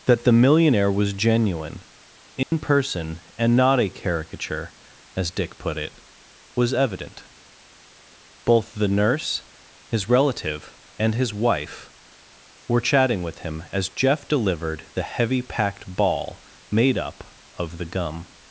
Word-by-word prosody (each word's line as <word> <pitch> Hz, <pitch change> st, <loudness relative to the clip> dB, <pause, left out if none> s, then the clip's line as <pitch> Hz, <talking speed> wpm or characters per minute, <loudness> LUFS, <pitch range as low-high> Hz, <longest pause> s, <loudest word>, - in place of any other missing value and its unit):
That 120 Hz, -2 st, +4 dB
the 125 Hz, -, +5 dB
millionaire 125 Hz, -4 st, +6 dB
was 100 Hz, 0 st, +1 dB
genuine, 100 Hz, -6 st, 0 dB, 0.5 s
"in 145 Hz, +5 st, -1 dB
person 90 Hz, -, 0 dB, 0.2 s
and 115 Hz, +1 st, +3 dB
not 130 Hz, +1 st, +5 dB
a 100 Hz, -, +2 dB
caricature," 85 Hz, -3 st, -5 dB, 0.4 s
as 90 Hz, -2 st, -1 dB
Dick -, -, -5 dB
put -, -, -5 dB
it, -, -, -7 dB, 0.5 s
was 125 Hz, +1 st, +2 dB
evident. 125 Hz, -8 st, -2 dB, 1.2 s
Both 115 Hz, -1 st, +3 dB
the 105 Hz, -1 st, +1 dB
nurse, 105 Hz, +9 st, +1 dB, 0.4 s
his 110 Hz, -2 st, -2 dB
relative, 125 Hz, -, +1 dB, 0.2 s
and 110 Hz, +1 st, +1 dB
his 125 Hz, -2 st, 0 dB
wife, 115 Hz, +3 st, -2 dB, 0.8 s
were 120 Hz, 0 st, +2 dB
chatting 120 Hz, -4 st, +3 dB
with 85 Hz, -2 st, -7 dB
him 80 Hz, -1 st, -7 dB
as 95 Hz, -1 st, -1 dB
Jeff 135 Hz, +7 st, +1 dB
delivered 85 Hz, -, -1 dB
the -, -, -2 dB
heavy 125 Hz, +2 st, 0 dB
packed 105 Hz, -5 st, -3 dB
ball 90 Hz, -, -1 dB, 0.3 s
made 120 Hz, +5 st, +4 dB
up -, -, -7 dB, 0.2 s
of 85 Hz, -1 st, -6 dB
the 85 Hz, -, -6 dB
gum. 85 Hz, -1 st, -5 dB
110 Hz, 135 wpm, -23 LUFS, 90-125 Hz, 1.2 s, millionaire